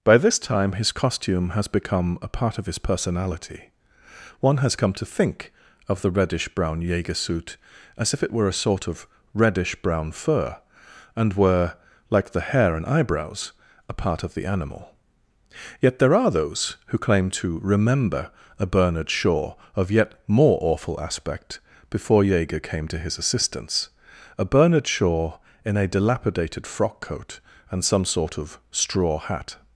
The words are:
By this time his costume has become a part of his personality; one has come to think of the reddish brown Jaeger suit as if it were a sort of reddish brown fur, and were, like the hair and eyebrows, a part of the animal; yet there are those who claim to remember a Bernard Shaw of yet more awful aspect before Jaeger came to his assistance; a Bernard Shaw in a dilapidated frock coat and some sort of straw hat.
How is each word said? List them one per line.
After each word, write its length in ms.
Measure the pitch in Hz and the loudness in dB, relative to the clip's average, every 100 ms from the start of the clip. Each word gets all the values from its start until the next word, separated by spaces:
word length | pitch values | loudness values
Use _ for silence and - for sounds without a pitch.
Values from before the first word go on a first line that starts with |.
By 140 | - 117 | 6 6
this 220 | 202 233 | 6 0
time 340 | - 107 98 | -2 0 0
his 180 | 95 110 | 0 -2
costume 600 | - 131 - - 92 90 | 0 -2 -2 0 0 0
has 160 | 104 - | -2 0
become 500 | 101 - 95 87 87 | -2 0 0 0 -2
a 40 | - | -6
part 300 | - 117 - | -2 -2 -2
of 80 | |
his 140 | 95 - | -8 -6
personality; 880 | - 92 - 87 92 82 - 80 - _ _ _ - - - - | -4 -2 -2 -2 -4 -6 -12 -16 -18 _ _ _ -20 -20 -20 0
one 180 | 135 143 | 2 4
has 180 | 131 | 0
come 180 | - 104 | 2 0
to 120 | 95 | 0
think 480 | - - 156 - - _ _ _ - | -6 0 0 0 -16 _ _ _ -4
of 140 | 98 | 0
the 80 | 101 | 0
reddish 380 | 92 90 85 - | 2 0 -2 -4
brown 260 | - 80 80 | -2 -2 -2
Jaeger 320 | 85 87 85 | -2 -2 -4
suit 440 | 82 - 82 - - _ - - - | -6 -4 -4 -6 -20 _ -20 -20 -6
as 120 | 113 | -4
if 120 | 139 | -2
it 100 | - | -2
were 140 | 117 101 | 0 0
a 160 | - | 0
sort 240 | 120 95 - | 0 0 -2
of 180 | 80 - _ _ | -8 -14 _ _
reddish 400 | 104 113 92 85 | 2 2 2 -2
brown 360 | - 95 82 80 | -2 -2 0 -2
fur, 480 | - - 139 65 - _ _ - - - | -4 0 0 -2 -8 _ _ -20 -20 -14
and 200 | - 110 | -2 0
were, 400 | 95 95 90 87 - _ _ _ | 4 4 4 2 -4 _ _ _
like 220 | 104 - | 0 2
the 100 | 90 | -6
hair 340 | - 139 101 | 0 2 2
and 80 | 80 82 | 0 0
eyebrows, 640 | 151 117 78 78 - - _ _ _ - | 0 0 -2 -4 -10 -14 _ _ _ -12
a 60 | |
part 300 | - 98 82 | -4 -2 -2
of 100 | 87 | -4
the 140 | - 92 | -6 -4
animal; 480 | 98 73 50 - _ _ _ _ _ _ - - - | -4 -4 -10 -18 _ _ _ _ _ _ -20 -18 0
yet 180 | 127 127 | 0 4
there 160 | 131 | 4
are 160 | 190 240 | 6 4
those 460 | 87 73 - - - - | 2 -2 -4 -6 -8 -6
who 200 | 107 - | -4 2
claim 220 | 101 92 | 2 2
to 300 | - 90 82 | -2 -4 -2
remember 720 | 95 101 110 135 110 73 - _ - - | 0 2 4 2 0 -2 -6 _ -20 -6
a 80 | |
Bernard 460 | 98 95 90 82 78 | 0 4 2 0 -4
Shaw 420 | - 98 78 - - - | 0 2 2 -2 -10 -8
of 160 | - 90 | -4 0
yet 220 | 110 107 - - | 2 0 -4 0
more 300 | 107 147 92 | 4 6 4
awful 360 | 82 78 - 80 | 2 0 -2 -6
aspect 600 | 80 - - 73 _ - _ - _ | -6 -6 -6 -8 _ -18 _ -20 _
before 320 | - - 107 | -8 4 4
Jaeger 360 | 101 90 80 78 | 6 2 0 -4
came 280 | - 82 78 | -6 -6 -6
to 100 | 82 | -6
his 220 | 78 - | -6 -4
assistance; 680 | - - - - - - - _ - - - - | -2 -2 -2 -6 -6 -6 -6 _ -20 -20 -16 -6
a 60 | |
Bernard 420 | 98 135 170 160 - | 2 6 6 4 2
Shaw 500 | - 92 82 80 - _ _ | 0 2 2 -2 -8 _ _
in 140 | 110 104 | -2 0
a 100 | 98 | 2
dilapidated 760 | 101 104 127 - 87 82 - | 2 2 0 -2 -2 -4 -6
frock 360 | - - 101 - | -10 -2 -2 -2
coat 380 | - 78 - - _ - _ | -10 -10 -10 -20 _ -20 _
and 160 | 92 | -4
some 200 | - 101 | 0 0
sort 340 | 92 - 80 - | 2 -2 -2 -6
of 180 | 76 - _ | -10 -14 _
straw 480 | - - 98 87 76 | -6 -2 0 0 0
hat. 380 | - 85 - - _ | -4 -8 -8 -18 _